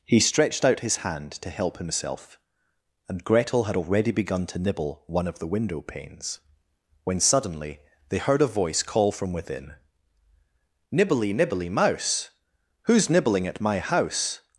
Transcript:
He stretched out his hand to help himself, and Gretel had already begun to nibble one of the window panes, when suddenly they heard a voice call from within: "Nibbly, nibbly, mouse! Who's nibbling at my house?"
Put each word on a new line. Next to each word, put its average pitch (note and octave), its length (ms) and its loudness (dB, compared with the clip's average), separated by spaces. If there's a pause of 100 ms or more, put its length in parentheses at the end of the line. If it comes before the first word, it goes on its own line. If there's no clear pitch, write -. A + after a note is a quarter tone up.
He A#2 140 6
stretched - 460 2
out B2+ 160 4
his A2+ 160 -2
hand D2 360 -6
to - 160 -10
help F2 280 -2
himself, D2+ 640 -6 (680)
and F#2 160 -6
Gretel A#2 420 4
had G2+ 100 -2
already G2 360 2
begun F#2 360 0
to - 120 -6
nibble E2+ 480 -2
one F2 200 0
of E2+ 120 -6
the E2 80 -8
window F2+ 340 -2
panes, - 600 -12 (640)
when F#2 160 -2
suddenly D#2+ 600 0 (280)
they F#2+ 100 -2
heard C#3 240 2
a D3 40 6
voice G2+ 360 -2
call G#2 300 2
from F#2 200 -4
within: C#2+ 420 -8 (1160)
"Nibbly, C3 400 2
nibbly, G2 380 -2
mouse! B2 600 -2 (520)
Who's A3+ 280 2
nibbling A#2 360 4
at E2+ 140 -6
my G#2 180 0
house?" - 600 -2 (180)